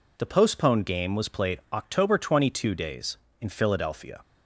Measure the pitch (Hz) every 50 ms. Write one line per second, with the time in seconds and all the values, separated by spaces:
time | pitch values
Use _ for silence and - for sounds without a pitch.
0 | _ _ _ - 120 - - 180 214 220 - - - 135 120 107 95 - 90 87
1 | 90 90 98 107 110 - - - 98 92 90 - _ _ - 107 - _ - -
2 | 196 196 214 180 - - 160 147 143 131 - - - 220 95 80 82 78 67 60
3 | - - - _ _ _ _ _ 120 104 - - 117 104 101 85 80 78 76 -
4 | - 62 - - - _ _ _ _